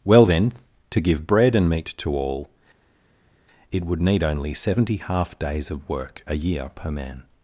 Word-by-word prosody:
Well, 115 +4 +10
then, 100 +5 +4 0.4
to - - +1
give 80 -2 0
bread 115 +4 +5
and 90 -6 +4
meat 80 -1 -2
to 75 - -3
all, 70 -1 -4 1.2
it 95 -2 -3
would 85 -1 -3
need 95 +1 +3
only 75 -1 -2
seventy 115 - +1
half 90 -2 -4
days 75 -1 -5
of - - -9
work - - -7
a 75 - -4
year 85 +4 -3
per 80 - -8
man. 65 -3 -9
85 Hz, 180 wpm, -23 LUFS, 75-95 Hz, 1.2 s, Well